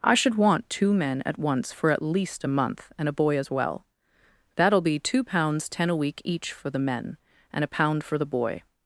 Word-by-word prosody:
I 240 Hz, -, +7 dB
should 250 Hz, -1 st, +4 dB
want 210 Hz, +2 st, +4 dB
two 200 Hz, 0 st, +2 dB
men 135 Hz, -8 st, 0 dB
at -, -, -3 dB
once 140 Hz, -4 st, -1 dB
for 160 Hz, -, +2 dB
at 150 Hz, -, +1 dB
least 175 Hz, +3 st, -2 dB
a 150 Hz, -, -1 dB
month 135 Hz, -3 st, -2 dB
and 155 Hz, -3 st, -2 dB
a 145 Hz, -, -1 dB
boy 150 Hz, 0 st, +2 dB
as 135 Hz, -1 st, -4 dB
well. 135 Hz, -1 st, -2 dB, 0.7 s
That'll 195 Hz, +3 st, +6 dB
be 160 Hz, -3 st, +1 dB
two 260 Hz, -, +1 dB
pounds 155 Hz, -7 st, 0 dB
ten 170 Hz, 0 st, -1 dB
a 175 Hz, -, +2 dB
week 145 Hz, -1 st, -3 dB
each 175 Hz, -2 st, -3 dB
for 140 Hz, -, -8 dB
the 135 Hz, -, -4 dB
men 130 Hz, -3 st, -3 dB, 0.4 s
and 150 Hz, -, -1 dB
a 145 Hz, -, -4 dB
pound 155 Hz, -1 st, +1 dB
for 150 Hz, -, -2 dB
the 150 Hz, -, -1 dB
boy. 125 Hz, -5 st, -3 dB
155 Hz, 230 wpm, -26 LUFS, 140-175 Hz, 0.7 s, I